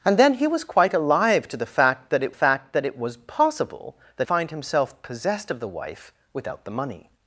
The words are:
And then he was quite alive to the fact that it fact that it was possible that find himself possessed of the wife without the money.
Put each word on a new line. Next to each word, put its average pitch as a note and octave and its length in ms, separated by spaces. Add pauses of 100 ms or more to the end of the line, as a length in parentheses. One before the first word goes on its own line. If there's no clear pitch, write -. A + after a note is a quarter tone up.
And G3+ 140
then C4 180
he C#4 120
was D#4+ 160
quite F#3 300
alive E3+ 560
to - 80
the A2+ 80
fact C3 440
that C3+ 140
it C3 120
fact C3+ 420
that C#3 140
it - 120
was A#2+ 200
possible - 800 (200)
that - 120
find E3+ 300
himself D3 520
possessed F#3 480
of B2+ 80
the A2+ 80
wife E2 460 (200)
without F2+ 320
the G2 60
money. A#2 400 (160)